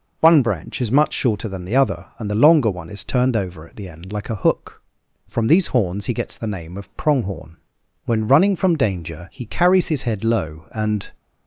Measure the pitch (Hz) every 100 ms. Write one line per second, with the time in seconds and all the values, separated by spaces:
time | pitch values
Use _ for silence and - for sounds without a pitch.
0 | _ _ 160 165 117 85 - - 117 135
1 | 151 - 123 104 107 92 90 123 123 85
2 | - - 104 107 147 165 113 90 82 101
3 | - 127 127 113 92 85 80 - 95 80
4 | 92 104 - 113 165 - - - _ _
5 | _ _ _ - 113 185 - 123 92 95
6 | - 110 - - 107 95 80 92 - -
7 | 151 143 95 78 78 - _ _ _ _
8 | - 113 110 143 202 190 185 165 107 92
9 | 82 78 87 - 117 - 180 190 - 156
10 | 123 104 113 113 78 78 - 110 107 104
11 | - - _ _